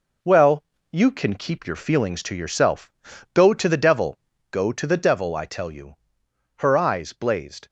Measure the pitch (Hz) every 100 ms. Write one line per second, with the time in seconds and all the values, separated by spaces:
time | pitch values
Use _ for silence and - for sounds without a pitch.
0 | _ _ 175 180 143 147 _ _ _ 160
1 | 254 262 110 98 - 165 - 82 - 156
2 | 98 87 - 92 82 - 123 73 - _
3 | - - _ - 185 226 185 160 160 143
4 | 82 - _ _ _ 95 101 123 147 175
5 | 175 120 90 82 78 - 85 73 71 -
6 | _ _ _ _ _ _ 143 139 170 95
7 | 87 - 117 98 69 - -